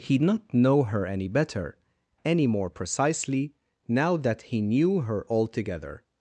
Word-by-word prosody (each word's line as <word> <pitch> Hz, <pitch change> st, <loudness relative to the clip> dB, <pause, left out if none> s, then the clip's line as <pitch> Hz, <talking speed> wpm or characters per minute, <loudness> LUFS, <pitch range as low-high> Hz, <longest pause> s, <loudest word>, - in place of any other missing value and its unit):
He 135 Hz, -, +2 dB
not 210 Hz, +1 st, +1 dB
know 135 Hz, +4 st, +6 dB
her 105 Hz, -4 st, -2 dB
any 95 Hz, +1 st, -4 dB
better, 135 Hz, -, -2 dB, 0.5 s
any 160 Hz, -1 st, +3 dB
more 100 Hz, -6 st, 0 dB
precisely, 135 Hz, -, -1 dB, 0.4 s
now 145 Hz, +9 st, +2 dB
that 120 Hz, -8 st, -2 dB
he 115 Hz, -3 st, -3 dB
knew 155 Hz, -, +3 dB
her 110 Hz, -8 st, -4 dB
altogether. 110 Hz, -6 st, -3 dB
125 Hz, 145 wpm, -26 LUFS, 105-150 Hz, 0.5 s, know